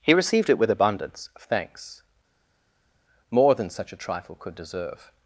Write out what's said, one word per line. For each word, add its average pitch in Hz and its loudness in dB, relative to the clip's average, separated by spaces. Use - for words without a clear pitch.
He 156 6
received 208 2
it 131 4
with 110 2
abundance 98 -2
of - -20
thanks, - -8
more 131 6
than 101 -2
such - -10
a 98 -18
trifle 87 -8
could 87 -14
deserve. 87 -10